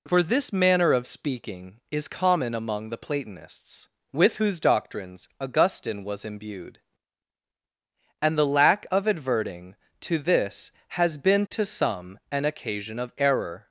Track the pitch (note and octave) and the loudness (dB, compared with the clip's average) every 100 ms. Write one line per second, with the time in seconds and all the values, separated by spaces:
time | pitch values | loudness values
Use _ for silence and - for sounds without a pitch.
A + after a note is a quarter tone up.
0 | - F3 E3 C4 - F#3+ F#3 F3+ F3 B2+ | 4 2 4 0 0 2 4 4 4 4
1 | A#2+ - D3+ B2+ - F#2 F#2 G#2+ _ D3+ | 0 -6 -4 -4 -6 -10 -12 -18 _ -4
2 | - - F#3 F3 B2 A#2 A2+ G#2+ A2 A2+ | -4 0 2 2 0 -2 -2 -4 -4 -10
3 | - D3 A2 F2+ D#2+ - - - - _ | -4 -4 -4 -14 -14 -16 -14 -16 -18 _
4 | _ C#3 G3+ - G#3+ F3 D3 A2+ - G#2+ | _ 4 4 4 -2 2 2 2 0 -10
5 | F#2 F2+ - _ C3+ D3+ F3+ - A#2+ G2+ | -10 -14 -18 _ -2 2 2 2 -6 -6
6 | G2 G#2 A2 G#2 G#2+ G2 E2+ - _ _ | -6 -6 -8 -8 -10 -10 -12 -16 _ _
7 | _ _ _ _ _ _ _ _ _ _ | _ _ _ _ _ _ _ _ _ _
8 | _ _ D#3 D#3 D3 C#3+ D3 G3+ - F#3+ | _ _ 0 2 2 6 6 4 0 0
9 | G3+ F3 C3 A2+ G#2 F2 F2+ G2 _ _ | 0 -2 0 0 -2 -8 -14 -20 _ _
10 | - E3 C#3+ E3 G2 - - _ _ - | -4 -2 2 2 2 -6 -10 _ _ 0
11 | F3 D3+ F#3+ G3+ G#3 - G3+ - C3+ F#2+ | 0 2 2 2 0 -2 -2 2 0 -2
12 | F2+ G2 _ C#3+ D3 - A#2+ G#2 G2+ A2+ | -10 -16 _ -2 -2 -4 -6 -6 -6 -6
13 | B2 - C#3+ C3 F#2 F2+ _ | -6 0 2 2 -2 -10 _